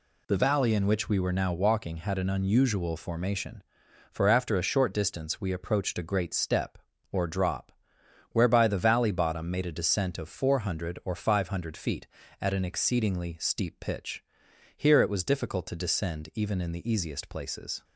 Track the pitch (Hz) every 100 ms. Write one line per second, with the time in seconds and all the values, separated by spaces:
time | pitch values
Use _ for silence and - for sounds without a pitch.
0 | _ _ - 98 135 143 123 107 98 107
1 | - 101 92 92 95 85 101 110 82 82
2 | 98 95 92 95 95 113 135 104 87 82
3 | - 82 92 98 - 101 - _ _ -
4 | _ - 101 120 - 98 85 135 120 101
5 | 98 82 80 - 95 92 - 107 92 -
6 | 82 98 90 - - 107 - - _ _
7 | _ 95 87 87 90 65 - _ _ _
8 | _ - _ 113 117 120 113 98 110 120
9 | 117 90 82 80 85 92 90 76 85 -
10 | 92 90 78 - 131 135 98 82 85 87
11 | - 87 - 104 92 95 82 - - 90
12 | - - - - 98 95 92 - - 123
13 | 107 92 87 82 - - 87 _ - 85
14 | - - _ _ _ _ - _ 147 147
15 | 98 98 87 143 - 92 - 82 87 -
16 | 95 78 78 - 104 95 85 85 113 110
17 | 85 71 - 80 71 - - - _